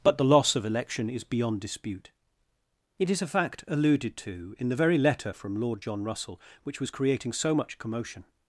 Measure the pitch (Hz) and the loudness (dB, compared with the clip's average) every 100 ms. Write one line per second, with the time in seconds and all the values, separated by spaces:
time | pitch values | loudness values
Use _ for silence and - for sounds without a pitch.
0 | 202 190 135 147 - 135 107 113 123 - | 4 4 6 8 6 0 0 -2 -2 -4
1 | 113 123 - 120 117 107 104 - 110 95 | -4 -4 -2 -2 0 -2 -6 -8 -8 -10
2 | - _ _ _ _ _ _ _ _ _ | -12 _ _ _ _ _ _ _ _ _
3 | 185 196 165 196 170 - - 147 151 147 | 0 0 0 0 0 -4 -4 2 4 4
4 | 117 - - 90 87 110 123 127 165 170 | 0 -8 -10 -10 -12 -6 -4 2 2 4
5 | 135 123 104 - 101 101 120 110 113 104 | 4 2 -6 -8 -8 -4 -4 -4 -6 -6
6 | 104 104 - 90 - - - - 135 - | -6 -6 -10 -14 -20 -14 -12 -8 -8 -2
7 | 135 131 123 - 160 156 - - 110 117 | 0 0 -2 -2 0 0 -2 -8 -6 -6
8 | 113 117 - _ | -8 -12 -20 _